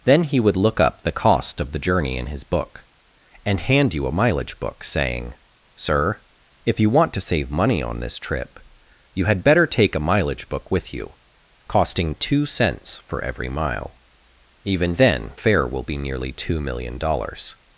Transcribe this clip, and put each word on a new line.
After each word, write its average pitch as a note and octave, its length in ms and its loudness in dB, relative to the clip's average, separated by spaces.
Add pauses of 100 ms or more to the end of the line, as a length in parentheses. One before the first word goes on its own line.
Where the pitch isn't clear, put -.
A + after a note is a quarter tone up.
Then D3 200 6
he C#3 160 0
would G#2 180 4
look G#2 220 2
up - 240 2
the D#2 80 0
cost - 500 2
of C2 100 -4
the C#2+ 80 -4
journey D2+ 380 0
in B1 100 -6
his C#2+ 160 -8
book, - 420 -6 (600)
and G2+ 140 0
hand C3+ 340 2
you C#2 140 -2
a C2 40 -2
mileage E2+ 480 -2
book, - 240 -8
saying: A#1+ 520 -2 (400)
'Sir, D#2 460 0 (440)
if A#2 140 0
you G#2+ 100 4
want D3+ 240 2
to F#2+ 80 -2
save C#2+ 300 -2
money F2 320 0
on A#1 160 -6
this A#1+ 180 -6
trip, - 420 -8 (540)
you F#2 120 0
had G2 180 2
better D#3+ 240 6
take G#2 260 2
a D2+ 120 -2
mileage D#2+ 440 0
book - 220 -6
with - 220 -2
you, G#1 200 -10 (540)
costing F2 480 2
two C#3+ 320 0
cents - 580 0
for - 180 -6
every B1 260 -6
mile. C#2 500 -4 (640)
Even F2 300 0
then E2+ 420 2
fare F2 320 2
will B1+ 180 -4
be D2 120 -6
nearly C2+ 360 -6
two D#2+ 280 -4
million B1 380 -6
dollars.'" - 600 -4 (180)